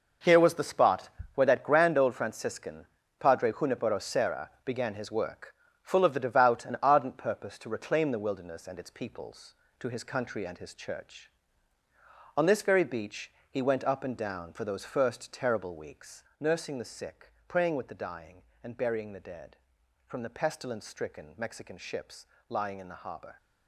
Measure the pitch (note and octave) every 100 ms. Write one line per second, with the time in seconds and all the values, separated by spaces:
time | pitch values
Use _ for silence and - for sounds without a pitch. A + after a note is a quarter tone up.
0 | _ _ F3+ E3+ E3 E3+ C#3 - A#2 F#2
1 | - - - - C3 B2 - D3+ E3+ C#3
2 | C3 A#2 A2+ - A#2+ - F2+ D#2 - _
3 | _ _ C#3+ B2+ A#2+ - C#3+ A#2+ A2+ G2
4 | - C#3 G#2 C#2 D#2 _ - B2 A#2+ G2+
5 | G#2 A2 E2+ - - _ _ _ - F#3+
6 | F3+ C3 B2+ C3 B2 A#2 - A#2+ C3+ D3
7 | C3 - B2 G2+ G2+ - A#2 G#2+ - D#3
8 | D#3 A2+ G#2 F#2 F2 E2+ - F2 F2 -
9 | B2 - A#1 - - _ _ _ B2 A#2
10 | - C3+ A#2+ A#2 F2+ F2 F2+ - - F2
11 | - - - _ _ _ _ _ _ _
12 | _ - - - E3 G#3+ - F#3+ D3 A#2+
13 | G#2 - - _ _ C#3 B2+ C3 - C3+
14 | C3+ A#2 G#2 F#2 E2+ - G#2 G2 - C#3+
15 | B2+ - - - B2+ A2 F#2 D#2+ D2+ -
16 | - - _ _ D3 E3 D#3+ C3+ A2 -
17 | F2 _ - _ _ F3+ E3+ D3 A2+ G2
18 | G2 E2+ D#2+ F2 _ _ A#2+ A2+ A#2+ A2+
19 | G#2+ F#2+ F#2+ E2+ C2+ _ _ _ _ _
20 | _ C3 A#2 - D#3 - C3 A2 - -
21 | G#2 - D2+ E2 A2+ - - F2+ - F#2+
22 | - - - _ _ A2+ G2+ G2 F#2 F2
23 | G2 E2 - - _ _